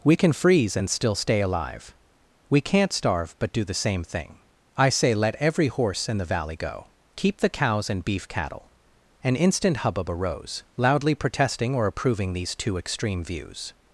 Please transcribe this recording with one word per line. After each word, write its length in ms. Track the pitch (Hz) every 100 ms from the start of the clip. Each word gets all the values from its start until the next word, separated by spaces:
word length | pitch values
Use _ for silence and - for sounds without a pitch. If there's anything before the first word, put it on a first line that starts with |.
We 120 | 143
can 180 | 165 180
freeze 420 | 139 180 180 107
and 140 | 113 98
still 260 | - 117
stay 260 | 98 - 107
alive. 540 | 95 90 67 57 - _ _ _ _ _ _
We 100 | 143
can't 320 | - 196 190
starve 440 | - 123 90 80 -
but 140 | 110
do 100 | 120
the 100 | 95
same 300 | 92 113 95
thing. 360 | 85 85 - - _ _ _
I 140 | - 135
say, 240 | - 135
let 220 | 107 110
every 320 | - 151 160 143
horse 420 | - 113 87 -
in 100 | 104
the 80 | 87
valley 300 | 92 78 80
go. 320 | 80 52 - _ _ -
Keep 240 | 196 -
the 100 | 202
cows 400 | - 135 107 -
and 140 | 95
beef 240 | 90 95 -
cattle." 420 | - 71 - - _ _ _ _ _
An 140 | 131 131
instant 420 | 180 - 196 135
hubbub 300 | 117 95 90
arose, 560 | 87 92 73 - - _ -
loudly 360 | 123 143 143
protesting 600 | 147 135 - 135 - 120
or 120 | 135 101
approving 460 | - 135 107 92
these 240 | 90 90 -
two 220 | - 90
extreme 460 | - - 113 92
views. 500 | 85 82 50 - - _ _